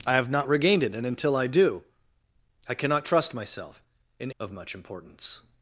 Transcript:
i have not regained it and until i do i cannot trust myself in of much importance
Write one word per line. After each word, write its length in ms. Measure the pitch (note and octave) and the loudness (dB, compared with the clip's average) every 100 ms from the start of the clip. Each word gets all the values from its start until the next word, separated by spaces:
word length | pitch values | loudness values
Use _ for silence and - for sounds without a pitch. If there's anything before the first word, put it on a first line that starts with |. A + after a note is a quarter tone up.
i 80 | - | 2
have 160 | C3 B2 | 2 2
not 180 | C#3+ C3+ | -2 2
regained 360 | D3 E3 G3+ | 2 4 4
it 100 | A#2+ | 2
and 100 | G#2+ | -2
until 300 | B2 A#2+ D3 | -4 0 0
i 120 | C3+ B2+ | 0 2
do 360 | D3 F#3 F2+ _ _ _ _ _ _ _ _ - | 4 4 2 _ _ _ _ _ _ _ _ -10
i 60 | |
cannot 300 | B2 C#3+ D3 | -4 0 0
trust 280 | - E3+ - | 2 2 2
myself 480 | A#2+ G2+ - E2 - _ _ _ _ | -4 -8 -10 -12 -18 _ _ _ _
in 120 | B2+ - | -12 -8
of 100 | G#2 | -10
much 240 | G2 F2 | -10 -12
importance 680 | F#2+ - G2+ - - - - _ _ | -12 -12 -14 -14 -6 -6 -6 _ _